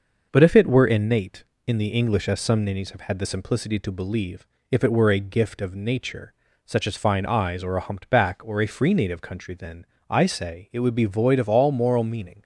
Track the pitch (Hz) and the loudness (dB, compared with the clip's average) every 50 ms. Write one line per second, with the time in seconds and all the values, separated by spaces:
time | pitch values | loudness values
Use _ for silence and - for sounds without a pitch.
0 | _ _ _ _ _ _ - 135 151 170 - 226 180 139 123 131 131 - 110 107 | _ _ _ _ _ _ 6 6 6 8 8 6 6 8 6 6 6 6 4 2
1 | 107 110 120 110 92 95 - - _ _ _ _ _ - 117 110 104 104 98 117 | 2 2 0 0 -2 -4 -14 -20 _ _ _ _ _ -4 -2 -2 -2 -2 0 0
2 | 120 117 101 98 - - 98 - - - 113 110 104 101 95 95 95 - - - | 0 2 0 0 0 -2 -4 -2 0 0 0 0 0 -2 -4 -6 -6 -10 -12 -14
3 | - - 104 92 98 - - 95 - - 131 117 - 110 110 101 - 101 95 92 | -6 -6 -4 -4 -4 -6 -6 -8 -4 -4 -4 -4 -2 -4 -6 -4 -4 -6 -8 -6
4 | 92 95 110 117 98 87 95 - _ _ _ _ _ _ - 120 - 117 117 117 | -6 -4 -4 -4 -4 -6 -10 -14 _ _ _ _ _ _ -2 0 0 2 2 4
5 | 113 107 101 98 101 98 - 113 110 - - - 104 92 95 98 101 113 131 123 | 4 4 2 2 -2 -2 -2 -2 -2 -2 -4 -10 -10 -8 -8 -8 -6 -4 -6 -4
6 | - - - - - - _ _ _ _ _ _ _ - - 117 - 104 - - | -6 -10 -12 -12 -16 -18 _ _ _ _ _ _ _ -4 -4 -2 -2 -2 -6 -2
7 | - 107 98 95 95 - 120 113 95 87 87 92 92 92 92 92 - - 104 98 | 0 0 0 0 -2 -2 -2 -2 -2 -2 -4 -6 -6 -4 -4 -4 -4 -6 -12 -12
8 | - _ - 120 101 90 90 _ - 113 107 104 110 107 - - 127 170 208 185 | -4 _ 2 2 2 2 -2 _ -12 -6 -2 -2 -2 -2 0 0 0 2 2 2
9 | 110 90 87 80 - - 95 92 - - 90 - 95 82 85 85 - _ _ _ | 0 -2 -4 -8 -10 -12 -14 -12 -12 -14 -14 -12 -12 -14 -14 -16 -20 _ _ _
10 | _ _ - 123 175 190 - - 90 85 82 90 92 _ - 120 123 123 117 120 | _ _ 2 2 2 2 0 -6 -8 -8 -10 -12 -16 _ -6 -2 -2 0 0 0
11 | 117 101 95 110 113 127 135 131 113 101 107 120 135 147 143 120 120 123 123 120 | 0 0 0 0 2 2 2 2 2 2 4 4 4 4 2 0 0 2 2 0
12 | 113 113 113 117 95 - - 104 _ | 0 -2 -6 -8 -10 -12 -18 -20 _